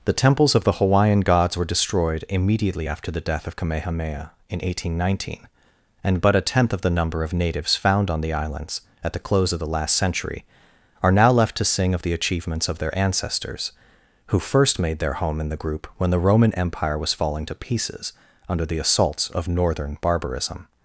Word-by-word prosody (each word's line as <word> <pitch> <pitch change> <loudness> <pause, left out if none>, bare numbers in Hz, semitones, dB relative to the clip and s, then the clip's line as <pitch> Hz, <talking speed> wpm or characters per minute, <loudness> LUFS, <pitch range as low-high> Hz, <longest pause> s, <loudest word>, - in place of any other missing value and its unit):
The - - +2
temples 140 +2 +5
of - - +4
the 100 - +4
Hawaiian 100 +3 +4
gods 90 -2 +3
were 90 0 -2
destroyed 85 -2 0
immediately 95 -3 -1
after 70 - -6
the - - -5
death - - -4
of - - -9
Kamehameha, 80 -2 -5 0.2
in - - -6
eighteen 90 -2 -4
nineteen, 90 +2 -3 0.6
and 95 -3 0
but 100 0 +6
a 95 - +5
tenth 125 +2 +2
of 95 - -2
the 90 - +1
number 80 -2 -1
of 80 +3 -5
natives 85 -2 +1
found 100 0 +2
on 80 -1 -2
the 80 0 -3
islands 75 0 -5 0.2
at - - -3
the - - -5
close 95 -3 +1
of 85 - -3
the 80 - -6
last 80 -1 0
century 95 -3 -1 0.6
are 95 - +5
now 110 +5 +7
left 115 -3 +3
to 110 - 0
sing 95 -1 +2
of 90 - -2
the 85 0 -2
achievements 85 -1 -1
of 85 -3 -5
their 80 +3 -4
ancestors, 95 -1 -1 0.6
who - - +2
first 140 -2 +3
made 80 -3 -2
their - - -1
home 80 -1 -3
in 75 -1 -4
the 80 - -5
group 75 0 -6
when 90 -1 0
the 90 - +2
Roman 105 +4 +5
Empire 80 -4 -2
was 75 +2 0
falling 75 -1 -3
to - - -8
pieces 120 -4 -5 0.3
under 85 -2 -2
the 80 0 -4
assaults 80 - +2
of 90 0 -5
Northern 80 -4 -2
barbarism. 85 -2 -3
90 Hz, 200 wpm, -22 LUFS, 80-95 Hz, 0.6 s, now